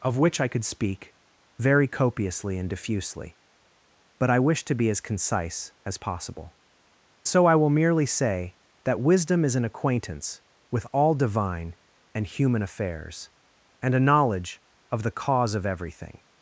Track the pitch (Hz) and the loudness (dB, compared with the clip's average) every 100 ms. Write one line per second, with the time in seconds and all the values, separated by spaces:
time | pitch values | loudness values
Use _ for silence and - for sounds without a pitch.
0 | 131 127 165 - 131 123 - - 104 95 | -2 2 2 2 -2 -2 -4 -4 -4 -4
1 | - _ _ _ _ - 127 143 139 - | -12 _ _ _ _ -2 4 4 4 2
2 | 127 - 95 - 101 92 90 92 - 104 | 0 0 -4 -4 -6 -4 -4 -6 -4 -4
3 | - - - _ _ _ _ _ _ _ | -4 -12 -14 _ _ _ _ _ _ _
4 | _ _ 127 123 135 160 - 123 113 104 | _ _ 2 4 4 0 -2 0 0 0
5 | - 104 - 104 85 - - _ 101 - | -4 -6 -2 -2 -4 -8 -14 _ -10 -8
6 | - 87 - 80 82 _ _ _ _ _ | -8 -8 -10 -12 -16 _ _ _ _ _
7 | _ _ - 185 175 160 151 151 165 165 | _ _ 0 4 6 6 4 4 4 2
8 | 139 - 123 92 90 _ _ _ - 104 | 0 0 0 0 -4 _ _ _ -4 0
9 | 135 185 160 175 151 127 113 - 143 123 | 4 4 4 2 2 2 -2 -2 0 0
10 | - 76 - - _ _ _ 120 - 139 | -2 -10 -10 -14 _ _ _ -4 -2 0
11 | 151 147 123 107 98 85 85 85 _ _ | 2 2 0 0 -2 -4 -8 -12 _ _
12 | _ 110 107 - 135 117 101 - 98 80 | _ -6 -6 0 0 0 -4 -4 -6 -6
13 | 80 - - _ _ _ _ _ 127 127 | -12 -16 -20 _ _ _ _ _ 0 2
14 | 135 147 135 95 90 - _ _ _ 117 | 4 4 2 0 -6 -14 _ _ _ -4
15 | 107 - - 131 117 104 98 87 85 - | -4 -4 0 0 0 -2 -4 -4 -8 -12
16 | 78 - _ _ | -16 -16 _ _